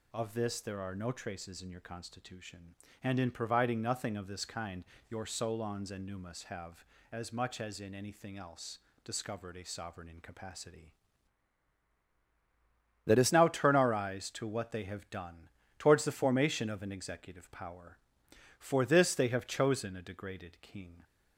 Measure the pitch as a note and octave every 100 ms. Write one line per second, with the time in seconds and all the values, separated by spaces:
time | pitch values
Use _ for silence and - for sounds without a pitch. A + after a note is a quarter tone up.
0 | _ A2 A2 A2 A#2+ - - G2+ F#2 G2
1 | A2+ B2+ A#2 F#2+ - F2 F#2 F2+ - F2+
2 | F2 - - F#2 - F2 E2+ E2+ - -
3 | C3 B2+ B2+ - A#2 A#2 B2 A2+ A2+ B2
4 | B2 G#2 G2 G2 - A2+ G#2+ F#2 - -
5 | _ A2+ G#2+ - A2+ A2+ G#2+ G2+ G2 F#2+
6 | F#2+ G2 F2+ F2 - F#2 E2+ E2+ - -
7 | _ A2+ A2+ A#2 B2 - G#2+ G2 G2 G2
8 | G2+ G2+ G2+ G2 F2+ E2 - - _ _
9 | - - - G2 F2+ F2 F2 - F2 F2
10 | E2+ E2 - - F#2+ F2+ - D#2+ D#2 _
11 | _ _ _ _ _ _ _ _ _ _
12 | _ _ _ _ _ _ _ _ _ _
13 | - A2+ B2 E3 E3+ - D3 C#3 B2+ G#2+
14 | G2 F#2+ - - A2+ A2 - A2+ F#2+ G2+
15 | - G#2 F2 E2+ E2+ _ _ _ D3 D3+
16 | - - C3+ B2+ D3+ - A2 G#2 G2+ G2
17 | - F2 - F#2 - - F2 F2+ E2+ -
18 | _ _ _ - - - - C3+ A#2+ E3
19 | F3 - B2+ B2 - - C#3 C3 G2+ F#2
20 | F2 F#2 G2 F#2 F2 - - G2+ F2 F2
21 | F2+ _ _